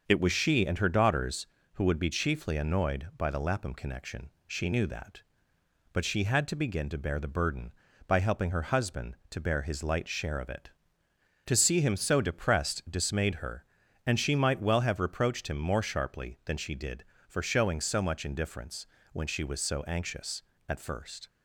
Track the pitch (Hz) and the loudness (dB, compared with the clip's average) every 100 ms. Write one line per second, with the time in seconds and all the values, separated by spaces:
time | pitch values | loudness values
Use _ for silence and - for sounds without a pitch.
0 | - 98 90 - - 143 80 87 98 101 | 4 4 4 2 2 2 2 0 2 4
1 | 113 73 64 - - _ _ - 92 82 | 2 2 -2 -6 -12 _ _ 0 0 2
2 | 85 - 147 151 - 76 78 92 80 69 | 0 0 -2 -2 -2 -2 0 2 0 -2
3 | 76 - 78 71 76 98 67 64 71 64 | -8 -4 -2 0 -2 -2 -4 -6 -8 -8
4 | - - - _ _ - 87 120 90 58 | -10 -12 -14 _ _ -4 0 0 0 -4
5 | - - _ _ _ _ _ _ _ 92 | -12 -20 _ _ _ _ _ _ _ -2
6 | - 107 101 135 147 151 143 85 73 76 | 0 0 2 2 0 -4 -2 -2 -2 -2
7 | 71 73 71 80 85 67 60 - _ _ | -2 -2 -2 0 0 0 -10 -14 _ _
8 | - 92 104 101 90 90 80 131 113 - | 2 2 4 2 2 0 2 0 0 -6
9 | 60 - _ - 82 76 71 69 78 82 | -8 -12 _ -6 0 0 0 -4 0 -2
10 | - - 80 73 64 - - _ _ _ | -2 -4 -2 -4 -4 -10 -14 _ _ _
11 | _ _ _ _ - 120 - 175 139 98 | _ _ _ _ 0 4 6 6 4 2
12 | - 147 90 - - 98 71 - - 87 | 4 4 4 0 4 4 4 -6 -4 -2
13 | - 101 101 87 64 62 _ _ _ _ | 0 2 2 0 -8 -8 _ _ _ _
14 | - 117 - 143 131 131 104 117 123 95 | 0 2 2 4 4 4 4 4 4 2
15 | 90 - 123 123 - 73 80 104 107 - | -2 2 0 0 -4 -2 2 2 2 -2
16 | 67 - 62 65 - 73 - 67 69 58 | -2 -4 -10 -8 -4 -4 -4 -6 -6 -8
17 | - _ _ 90 - 127 107 80 - 107 | -14 _ _ -6 0 2 2 0 0 0
18 | 92 80 73 71 78 - 64 - - _ | 0 -2 -4 -4 -4 -6 -10 -12 -14 _
19 | _ - 78 - 71 69 - 73 71 85 | _ -6 -4 -2 -4 -4 -2 -4 -2 -2
20 | 87 - - - _ _ - 76 - 64 | -4 -8 -8 -10 _ _ -8 -6 -6 -10
21 | - - - _ | -10 -16 -18 _